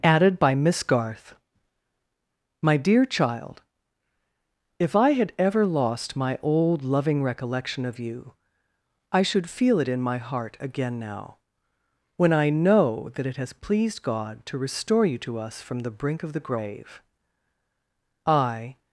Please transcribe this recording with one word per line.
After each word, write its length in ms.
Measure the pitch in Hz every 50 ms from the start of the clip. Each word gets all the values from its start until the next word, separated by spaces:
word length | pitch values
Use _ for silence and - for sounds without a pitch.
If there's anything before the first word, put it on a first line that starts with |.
| -
(Added 360 | 165 160 156 180 196 185 -
by 160 | 156 139 135
Miss 260 | 139 147 165 175 -
Garth.) 540 | - - 135 120 113 113 113 - _ - - _ _ _ _ _ _ _ _ _ _ _ _ _ _ _ _ _ _ _ _ _ _ _ _ _ -
"MY 140 | 156 151
DEAR 280 | 143 131 190 214 240 262
CHILD, 560 | 254 - - 156 120 117 113 - - - - _ _ _ _ _ _ _ _ _ _ _ _ _ _ _ _ _ _ _ _ _ _ _ _
"If 160 | 175 160 -
I 160 | 202 240 285
had 200 | 294 254 220 165 _
ever 260 | - 185 196 196 220 208
lost 520 | 190 165 147 127 113 120 123 - - -
my 240 | 139 131 127 131 -
old 420 | - 151 151 160 165 170 170 156 135
loving 380 | 131 135 143 139 160 147 147
recollection 640 | 135 131 120 - 131 120 127 127 127 - - 139 127
of 140 | 127 113 -
you, 340 | 120 117 117 123 - 127 _ _ _ _ _ _ _ _ _ _ _ _ _ _ _ _
I 100 | - 185
should 260 | 190 - - 202 170
feel 360 | - - - 247 254 240 175
it 80 | 139 127
in 120 | 127 127
my 160 | 127 123 123
heart 380 | 123 117 120 135 123 117 107 - _
again 400 | - 135 - 139 131 123 120 117
now, 380 | 113 107 104 98 98 - - _ _ _ _ _ _ _ _ _ _ _ _ _ _ _ _
when 160 | - 175 170
I 180 | 160 151 147 147
know 600 | 151 156 165 185 214 214 165 123 110 - - 113 123
that 120 | - 127
it 80 | 131 127
has 160 | - 127 -
pleased 500 | - _ - - 208 214 226 220 202 -
God 440 | - 131 113 110 107 107 107 - _
to 120 | - -
restore 480 | 131 131 135 - - - - 220 226 226
you 140 | 175 123 117
to 180 | - 123 117
us 240 | 113 110 113 - -
from 200 | - - 131 123
the 100 | 120 123
brink 320 | 107 107 - 143 156 160 -
of 80 | 156
the 80 | 147 156
grave. 640 | - - 127 113 107 104 104 - - - - - _ _ _ _ _ _ _ _ _ _ _ _ _ _ _ _ _ _ _ _ _ _ _ _ _
I 540 | 151 156 147 131 120 117 113 117 123 135 _ _ _